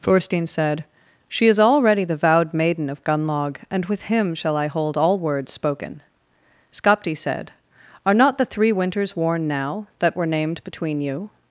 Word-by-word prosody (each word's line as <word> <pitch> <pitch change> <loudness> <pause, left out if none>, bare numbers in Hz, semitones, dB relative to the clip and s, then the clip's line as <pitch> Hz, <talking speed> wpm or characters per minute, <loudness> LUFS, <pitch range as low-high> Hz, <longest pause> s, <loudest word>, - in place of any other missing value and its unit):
Thorstein 180 -2 +2
said, 155 -1 -2 0.4
"She 230 - +2
is 220 -1 +6
already 220 -3 +5
the 170 -3 -2
vowed 160 +1 +3
maiden 160 -2 0
of 140 0 -10
Gunnlaug, 150 -2 -1
and 190 -2 -2
with 200 +1 -4
him 215 -6 0
shall 160 -1 -2
I 150 0 0
hold 155 0 -3
all 165 +6 +3
words 145 -6 -3
spoken." 145 -2 -5 0.7
Skapti 205 -6 +2
said, - - -5 0.5
"Are 195 - +5
not 265 +5 +5
the 260 - +2
three 220 0 +1
winters 195 0 -2
worn 165 -1 -1
now 145 +9 -4
that 170 -2 +2
were 175 -1 -2
named 160 +1 -2
between 155 -3 -5
you?" 145 +9 -6
165 Hz, 170 wpm, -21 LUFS, 150-200 Hz, 0.7 s, is